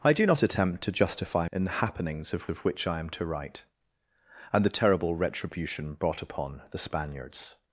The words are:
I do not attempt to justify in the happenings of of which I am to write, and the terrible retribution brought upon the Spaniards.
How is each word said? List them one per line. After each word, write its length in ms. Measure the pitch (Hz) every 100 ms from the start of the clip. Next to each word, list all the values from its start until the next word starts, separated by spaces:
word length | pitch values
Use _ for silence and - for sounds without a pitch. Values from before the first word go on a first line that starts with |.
I 100 | 147
do 120 | 151
not 160 | 214 160
attempt 400 | 104 - 92 87
to 80 | -
justify 560 | 90 95 - - 87 85
in 140 | 92
the 60 | 92
happenings 640 | - 110 - 85 78 78
of 160 | 85 -
of 160 | 82
which 200 | 92 -
I 140 | 92 82
am 100 | 82
to 140 | -
write, 380 | 82 78 71 - _ _ _ _ _ _ _ - -
and 140 | 107
the 40 | 101
terrible 460 | - 110 92 85
retribution 760 | 82 87 - 82 - 78 - 76
brought 280 | 78 82 78
upon 400 | - - 69 69 -
the 60 | -
Spaniards. 800 | - 80 76 69 64 - - - _